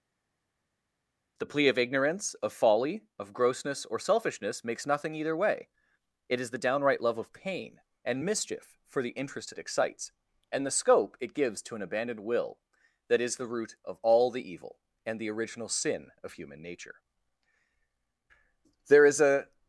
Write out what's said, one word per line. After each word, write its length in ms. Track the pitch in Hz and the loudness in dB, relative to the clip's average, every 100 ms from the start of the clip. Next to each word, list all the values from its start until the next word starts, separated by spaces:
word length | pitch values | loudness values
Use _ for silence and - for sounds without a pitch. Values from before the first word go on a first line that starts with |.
| _ _ _ _ _ _ _ _ _ _ _ _ _ _ | _ _ _ _ _ _ _ _ _ _ _ _ _ _
The 60 | |
plea 220 | - 143 143 | -4 2 4
of 100 | 120 | 4
ignorance, 560 | 123 135 139 190 - | 0 2 0 -2 -8
of 160 | - 107 | -6 -6
folly, 520 | - 120 107 139 214 _ - | 4 6 6 2 -6 _ -14
of 140 | 101 | -12
grossness, 520 | 101 123 123 147 139 | 0 2 2 -6 -8
or 140 | - 113 | -6 -6
selfishness 640 | - 220 160 - 101 - | 0 0 0 -4 -6 -6
makes 220 | 117 117 143 | -8 -6 -2
nothing 260 | 143 160 | -2 -2
either 240 | 156 156 160 | -6 -4 0
way: 320 | 202 - - _ _ _ _ _ _ | 0 -2 -8 _ _ _ _ _ _
it 120 | 123 | -4
is 80 | 123 | -4
the 160 | 120 | -2
downright 340 | 127 143 139 127 | 0 2 2 2
love 200 | 117 113 | 0 -2
of 120 | 104 | -10
pain 480 | - 190 170 113 - _ _ | -10 -8 -8 -10 -18 _ _
and 220 | - 127 | -6 -4
mischief 540 | 170 208 - - - _ | -2 -4 -4 -10 -12 _
for 160 | _ 143 | _ -6
the 80 | 120 | -4
interest 420 | - 139 120 - | -6 -8 -10 -12
it 80 | - | -14
excites, 540 | - - 131 - - _ _ _ _ | -6 0 -2 -2 -18 _ _ _ _
and 160 | 123 | -4
the 60 | 139 | -2
scope 460 | - - 226 113 - | -2 4 4 4 -6
it 140 | 117 | -8
gives 280 | - 131 98 | -2 -2 -2
to 120 | - | -12
an 60 | 113 | -10
abandoned 400 | 92 107 120 110 | -6 -4 -4 -8
will, 400 | 104 117 64 - _ _ _ _ _ | -2 -2 -2 -10 _ _ _ _ _
that 100 | 120 | 0
is 160 | 120 | 2
the 120 | - 120 | -4 -6
root 280 | 117 113 - | -6 -8 -12
of 160 | - 90 | -14 -4
all 300 | 113 117 123 | 4 6 6
the 180 | 123 95 | 0 -10
evil, 300 | 82 - - _ _ | -14 -16 -20 _ _
and 140 | - 113 | -8 -6
the 100 | 110 | -6
original 380 | 107 113 - 110 | -4 -6 -6 -6
sin 440 | - 156 95 67 _ | -4 -2 -4 -8 _
of 80 | 95 | -16
human 280 | - 73 73 | -14 -16 -14
nature. 400 | 82 87 - - _ _ _ _ _ _ _ _ _ _ _ _ _ _ _ _ _ _ - | -14 -14 -16 -20 _ _ _ _ _ _ _ _ _ _ _ _ _ _ _ _ _ _ 6
There 180 | 143 | 10
is 140 | 147 139 | 10 8
a 300 | 143 139 - _ | 4 4 -2 _